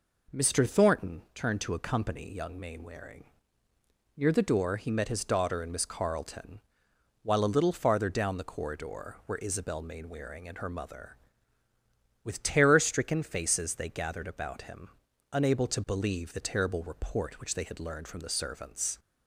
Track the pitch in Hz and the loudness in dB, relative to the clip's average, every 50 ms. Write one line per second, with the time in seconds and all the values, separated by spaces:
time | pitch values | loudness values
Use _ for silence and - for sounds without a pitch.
0 | _ _ _ _ _ - - 135 139 - - - 127 120 - - 202 208 180 - | _ _ _ _ _ -10 -4 0 0 2 4 4 4 6 8 8 8 8 8 4
1 | - 90 85 95 - _ _ - - 120 107 98 - - 87 85 - - 127 117 | 0 -8 -8 -10 -12 _ _ -2 0 0 0 0 0 -2 -2 -2 0 0 0 0
2 | 107 - 87 104 95 - 98 92 80 82 87 92 92 85 82 80 80 85 82 - | 0 0 -4 -6 -8 -10 -6 -6 -6 -6 -6 -8 -8 -8 -10 -10 -12 -12 -12 -12
3 | - - - - - _ _ _ _ _ _ _ _ _ _ _ _ _ _ _ | -14 -14 -16 -18 -20 _ _ _ _ _ _ _ _ _ _ _ _ _ _ _
4 | _ _ _ - 143 156 160 240 208 - 131 98 92 87 98 107 - - 110 110 | _ _ _ 2 4 6 6 6 4 6 4 4 4 2 0 -2 -2 0 2 2
5 | 104 - 120 101 - - 107 95 90 90 92 85 85 82 85 - - - - - | 2 0 0 -4 0 2 2 2 4 2 0 -2 -4 -4 -4 -4 -4 -4 -2 -2
6 | 92 82 82 78 - - - - - - - 104 _ _ _ _ _ _ _ _ | -2 -2 0 -2 -6 -8 -10 -12 -14 -14 -18 -18 _ _ _ _ _ _ _ _
7 | _ _ _ _ _ 110 107 104 104 104 101 139 160 180 175 - - 131 107 104 | _ _ _ _ _ 2 4 4 4 6 4 4 4 4 2 4 4 4 4 4
8 | 104 98 95 117 104 98 95 90 - - - - 82 76 76 73 80 76 - - | 2 0 0 0 0 0 0 -2 -6 -8 -6 -6 -4 -4 -4 -6 -8 -8 -8 -8
9 | - - - - _ - 104 - - 104 92 98 87 - 82 78 82 82 80 80 | -10 -10 -12 -14 _ -6 -6 -4 -2 -2 -4 -2 -2 -4 -6 -6 -6 -8 -10 -10
10 | 80 82 85 76 69 - 73 87 87 85 85 - 101 90 87 85 69 - 67 65 | -10 -10 -10 -10 -10 -10 -12 -12 -12 -12 -10 -6 -6 -4 -4 -6 -6 -8 -10 -14
11 | - - - _ _ _ _ _ _ _ _ _ _ _ _ _ _ _ _ _ | -14 -16 -18 _ _ _ _ _ _ _ _ _ _ _ _ _ _ _ _ _
12 | _ _ _ _ _ 117 - - - - - 156 143 139 147 160 - - - - | _ _ _ _ _ -8 -8 -4 -6 2 6 6 8 10 8 8 6 4 0 0
13 | - - 156 160 151 - - 90 82 78 - - 82 82 - - 85 82 - - | 0 0 -2 -2 -2 -2 -4 -4 0 0 0 0 0 -4 -4 -6 -6 -6 -4 -4
14 | 82 80 80 95 90 92 82 - 80 67 - - - - - - 85 - _ _ | -4 -4 -4 -6 -8 -8 -8 -6 -8 -8 -8 -10 -12 -14 -14 -14 -16 -18 _ _
15 | _ _ _ _ _ _ - 143 139 135 135 120 123 - - - 101 - 101 98 | _ _ _ _ _ _ 0 2 4 4 4 2 2 0 0 -2 0 0 0 0
16 | 98 104 95 87 85 - - 98 - - - 104 95 90 95 85 82 87 85 - | 2 0 0 -2 -4 -6 -8 -8 -6 -2 2 2 2 2 0 -2 -4 -6 -6 -6
17 | - - - 113 85 - - - - - - 92 - - - - 82 82 78 78 | -6 -2 -2 -2 -2 -2 -8 -12 -8 -6 -4 -4 -4 -6 -6 -6 -6 -6 -6 -8
18 | 80 - - 87 - - - - - 64 67 - - - - - - - - - | -10 -10 -8 -8 -6 -4 -2 -2 -2 -4 -6 -10 -12 -14 -6 -4 -4 -4 -4 -6
19 | _ _ _ _ _ | _ _ _ _ _